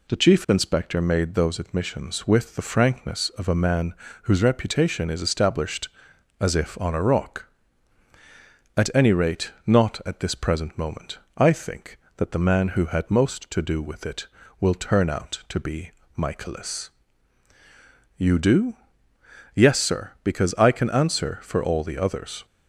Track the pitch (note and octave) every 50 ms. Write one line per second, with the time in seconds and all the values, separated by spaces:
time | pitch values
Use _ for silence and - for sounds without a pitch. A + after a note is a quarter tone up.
0 | _ - A2+ - - E3+ G3 F#3 - - G#2 F#2 - - - D#2+ - _ - F2
1 | E2+ F2 E2+ E2+ E2+ E2 F#2+ F2+ E2+ E2 E2+ - E2 - - F2+ E2+ - - D2
2 | C#2 D#2 - - - - G#2 A#2 - - - - - - - A2+ A#2+ C3 B2 -
3 | _ - - - - - - - E2+ F#2 F2 E2+ F2 F2 F2 E2+ E2+ E2+ - _
4 | - - - - _ - G2+ F2 G#2 B2 C3 - - G#2 - - D#3+ E3+ - -
5 | E2+ E2 D#2+ F2 F2+ - - - G#2 G2 - - D2+ - - - - - _ -
6 | - - _ _ _ _ _ _ G#2 F#2 E2 E2 D2+ - - - F#2 F2 E2 D#2+
7 | F2+ A#2 C#3 G#2+ - - _ - - _ _ _ _ _ _ _ _ _ _ _
8 | _ _ _ _ - - - - - _ _ _ _ _ _ - G#2+ - - C3+
9 | C#3 A#2 F#2+ F2 F2 E2 E2 - - - - _ _ - A2+ A#2 A2+ G#2+ - -
10 | - - E2+ _ - - - - - - E2+ D#2+ D#2+ D2 - - D#2+ D#2 - -
11 | - - - - _ _ _ - B2 D#3+ D#3+ - - - - - _ - - _
12 | _ _ _ - - - - E2+ F2 F#2 F#2 F#2 F#2 F#2 F2+ F#2 F2 E2 - E2
13 | - - G2+ A#2 C3+ C3 - - - _ - F#2+ D#2+ - D#2+ D#2 D2+ D2+ D2+ -
14 | - E2 C#2+ - - _ _ - - - _ _ F#2+ F#2+ F2 - - - G#2+ G2+
15 | F2+ E2 D2 - - - - - - _ - D#2+ - D#2 D#2 D#2 E2+ - _ _
16 | _ _ _ - D#2+ C#2 - - - - C2+ - - - - - - - _ _
17 | _ _ _ _ _ _ _ _ _ _ _ _ _ - - - - - _ _
18 | _ _ _ _ F#2 F#2 F2+ E2+ D#2+ F#2+ B2 F#3 A#3+ B3+ A3 _ _ _ _ _
19 | _ _ _ _ _ - - - - _ _ G2+ A2 C#3 B2+ - - - F2 -
20 | - - - _ _ G2+ F2+ - G2 F2 - - G#2+ B2 B2 - B2+ - - B2+
21 | D3+ E3 - - - - E2+ - - - - F2 - - E2 D#2+ D#2 E2 D2+ -
22 | F#2 G2 - - - - - - - _ _ _ _